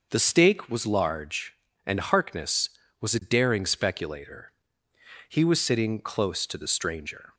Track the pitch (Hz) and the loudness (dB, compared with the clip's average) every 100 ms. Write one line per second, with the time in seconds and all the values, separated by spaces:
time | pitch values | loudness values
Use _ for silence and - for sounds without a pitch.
0 | _ 117 - - 175 208 - 117 110 104 | _ 0 4 6 6 4 -4 -4 0 2
1 | 82 80 76 - - _ _ _ - 98 | 0 -2 -6 -10 -10 _ _ _ -4 -4
2 | 85 196 - 87 73 - - _ _ _ | 2 0 0 -8 -4 -4 -4 _ _ _
3 | 107 113 95 120 127 110 95 - 101 - | -4 -4 0 2 2 0 -2 -2 -2 -2
4 | 80 73 71 - - _ _ _ _ _ | -8 -8 -12 -18 -20 _ _ _ _ _
5 | - - - 151 165 165 - 117 110 110 | -20 -20 -4 2 4 2 2 2 2 -2
6 | - - 101 87 - - - - 87 82 | -4 -2 -2 -2 -6 -8 -4 -2 -4 -6
7 | 73 - - | -10 -14 -20